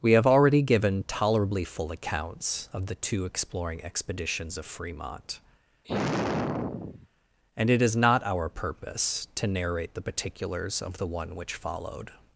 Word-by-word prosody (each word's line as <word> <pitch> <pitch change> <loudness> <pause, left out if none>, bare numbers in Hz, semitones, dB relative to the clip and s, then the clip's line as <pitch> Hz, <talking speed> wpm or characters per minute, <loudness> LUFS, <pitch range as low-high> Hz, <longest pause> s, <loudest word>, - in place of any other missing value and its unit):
We 115 -1 +6
have 115 0 +8
already 140 +2 +8
given 105 -7 +3
tolerably 105 -3 +1
full 85 - -6
accounts - - -4
of 95 - -5
the 110 - -6
two 100 -6 -2
exploring 85 -3 -4
expeditions 85 +3 -4
of 80 - -9
Fremont, - - -9 2.2
and 110 +2 +2
it 125 -1 +6
is 115 -2 +4
not 120 +1 +6
our 90 -5 -1
purpose - - -2
to - - 0
narrate 85 -3 -2
the - - -7
particulars - - -4
of 90 0 -9
the 100 - -3
one 85 0 -6
which 85 -1 -7
followed. - - -8
100 Hz, 140 wpm, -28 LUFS, 90-115 Hz, 2.2 s, have